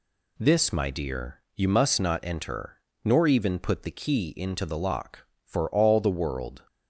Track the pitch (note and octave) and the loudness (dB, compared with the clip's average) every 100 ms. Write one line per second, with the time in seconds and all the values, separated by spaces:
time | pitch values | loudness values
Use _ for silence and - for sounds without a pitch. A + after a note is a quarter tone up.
0 | _ _ _ _ A2+ E3 - D#2+ C#2 C#2 | _ _ _ _ 2 4 2 -2 -2 -4
1 | C#2 C2 B1 - _ - F#2+ G#2 C#3 - | -6 -6 -8 -14 _ -2 2 4 2 0
2 | F2+ E2 E2+ E2 - A1+ - _ _ _ | -2 -2 -4 -6 -6 -8 -10 _ _ _
3 | - C3 E3 C3 G2 F2+ - F#2+ E2+ - | 2 4 4 4 2 -2 -2 -4 -4 -8
4 | - C#3 E2 - F#2 F#2 F#2 D#2+ F#2 B1 | -2 -2 -2 -6 -6 -4 -6 -4 -4 -4
5 | - - _ _ _ F2+ D#2+ G2+ A2 A2 | -8 -20 _ _ _ -4 -2 2 4 4
6 | G2+ F2 D#2+ B1+ A#1+ C2 _ _ | 2 0 -2 -4 -8 -12 _ _